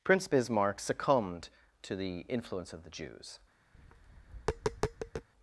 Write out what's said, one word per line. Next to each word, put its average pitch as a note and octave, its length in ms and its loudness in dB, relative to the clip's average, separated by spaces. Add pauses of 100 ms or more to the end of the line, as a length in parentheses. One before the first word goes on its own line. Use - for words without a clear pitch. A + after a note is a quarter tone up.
Prince F#3+ 240 6
Bismarck A2+ 540 4
succumbed G#2 720 0 (320)
to - 140 -4
the F#2 320 -4
influence G#2+ 440 -4
of E2+ 120 -12
the E2 60 -16
Jews. - 500 -12 (2000)